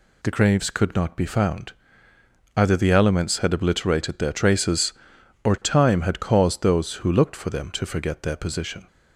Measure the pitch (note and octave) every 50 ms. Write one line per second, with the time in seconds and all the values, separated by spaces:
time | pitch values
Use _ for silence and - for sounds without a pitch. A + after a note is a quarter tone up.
0 | _ _ _ _ - G#2 - - G#2+ G2+ G2 G2 - - - - G#2+ F2+ - F#2+
1 | F2 D#2+ - - F2+ - - A2 G#2 F2+ D#2 - - - - _ _ _ _ _
2 | _ _ _ _ _ _ _ _ _ _ _ G#2+ G#2 F#2+ F#2+ F2 G2 F#2 F2+ F#2+
3 | G#2 G#2 F#2+ F2 E2+ D#2 - - - F2 F2 E2 F#2 F2 F2 - - F#2 E2 D#2+
4 | - - D#2 - E2 D2 C#2+ - - G2+ G2 F#2+ - - E2+ D#2+ - - - _
5 | - - _ _ _ _ _ _ _ A2 G2 - - - - D3 C#3+ C3 G2+ F2+
6 | E2+ F#2 F2+ - - - A2+ G2+ F#2 F2+ - - - G2 F2 E2+ E2+ - - -
7 | - F2+ E2+ G#2+ D#3 - - - - F2+ - C#2 C#2+ - - - - - - E2+
8 | D2+ D#2+ D2 _ - - D2+ - - F2+ D2+ F2 D#2+ - - G2+ - _ _ _
9 | _ _ _